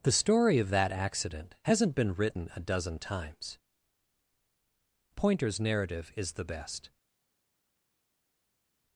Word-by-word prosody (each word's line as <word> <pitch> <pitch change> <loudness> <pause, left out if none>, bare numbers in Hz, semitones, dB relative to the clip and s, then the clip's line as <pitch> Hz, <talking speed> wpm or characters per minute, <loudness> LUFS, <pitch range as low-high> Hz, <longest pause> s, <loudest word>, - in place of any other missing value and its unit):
The - - +4
story 225 - +6
of 110 -5 +1
that 95 -1 +3
accident 95 -2 -4
hasn't 225 -6 +4
been 115 -9 +1
written 100 -5 -2
a - - -9
dozen 90 -2 -3
times. 85 -3 -8 1.6
Pointer's 170 - +1
narrative 100 -7 -2
is 95 -6 -4
the - - -7
best. - - -9
100 Hz, 105 wpm, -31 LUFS, 90-115 Hz, 1.6 s, story